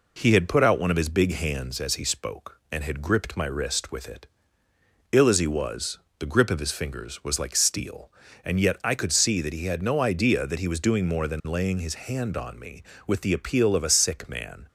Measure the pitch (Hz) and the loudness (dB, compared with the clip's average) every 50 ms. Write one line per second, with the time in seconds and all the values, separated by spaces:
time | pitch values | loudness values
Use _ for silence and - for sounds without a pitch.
0 | _ _ _ - - 120 110 98 87 - - 143 135 117 98 64 87 90 87 82 | _ _ _ 2 4 6 6 6 4 4 2 4 6 6 4 4 2 0 2 2
1 | 80 76 78 90 92 90 78 64 85 76 71 67 64 64 64 - 73 65 - - | 0 2 4 4 4 4 2 -2 -2 -2 -2 -4 -6 -8 -6 -6 -4 -4 -4 -2
2 | - - - - - 53 - - _ - - _ _ _ 80 78 73 78 71 71 | -2 -4 -4 -4 -6 -10 -10 -10 _ -18 -20 _ _ _ -8 -6 -4 -4 -6 -6
3 | 73 78 107 110 - - - - 78 69 67 73 69 62 - - - - 67 64 | 0 0 0 0 0 -4 -6 -4 -4 -4 -2 -4 -4 -2 -4 -4 -4 -6 -10 -10
4 | - 60 55 - - _ _ _ _ _ _ _ _ _ _ _ _ _ _ _ | -10 -12 -14 -16 -18 _ _ _ _ _ _ _ _ _ _ _ _ _ _ _
5 | _ _ - 127 143 123 104 87 85 76 76 73 69 60 55 60 - - - - | _ _ 6 8 8 8 6 4 2 2 0 -2 -2 -4 -6 -6 -8 -8 -8 -10
6 | _ _ _ _ 78 73 73 123 123 - 95 76 76 71 - - 78 69 62 62 | _ _ _ _ -10 0 2 2 4 4 0 -2 -2 -6 -4 -6 -8 -8 -8 -10
7 | 57 60 65 - _ 71 73 - 71 69 - - - - - - - - - - | -12 -12 -14 -10 _ -4 -4 -4 -4 -2 0 2 2 2 0 -2 -8 -8 -12 -14
8 | - _ _ - - - - - _ - 90 95 98 92 90 - - 113 127 127 | -18 _ _ -20 -20 -20 -20 -12 _ -2 2 4 4 4 2 0 -2 -4 -2 -2
9 | - 80 - - - 117 110 90 76 73 78 78 85 92 87 85 90 113 143 151 | -2 0 2 2 2 2 2 0 -2 -4 -6 -4 -4 -4 -4 -2 -2 -2 0 0
10 | 131 117 92 82 110 127 101 65 69 71 85 82 92 87 82 80 - 113 113 107 | 0 0 2 2 2 2 2 2 0 -4 -4 -2 -2 -2 -2 0 0 2 2 2
11 | 92 85 82 80 78 76 78 76 - 80 82 87 92 95 92 92 87 80 - - | 0 0 0 0 -2 -2 -4 -6 -6 -4 -2 -2 0 0 -2 -2 -4 -6 -8 -8
12 | - - 127 131 123 110 - - 123 123 - - - - - - - - - - | -8 -8 -6 -4 -4 -4 -4 -6 -8 -8 -12 -14 -16 -16 -16 -18 -20 -20 -20 -14
13 | - - 101 - - 101 82 - - - - 127 117 104 98 87 76 78 - - | -4 -4 -2 0 2 0 0 0 -2 -2 2 4 4 4 4 2 2 2 2 2
14 | - 90 - - - - 67 60 55 50 50 - - - | 2 0 -2 -6 -10 -10 -10 -10 -10 -10 -14 -16 -18 -20